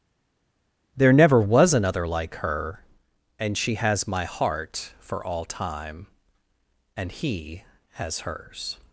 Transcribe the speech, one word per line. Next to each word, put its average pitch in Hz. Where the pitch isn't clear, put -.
There 131
never 139
was 127
another 92
like 82
her, 78
and 107
she 120
has 107
my 92
heart -
for -
all 85
time. 78
And 92
he 85
has -
hers. -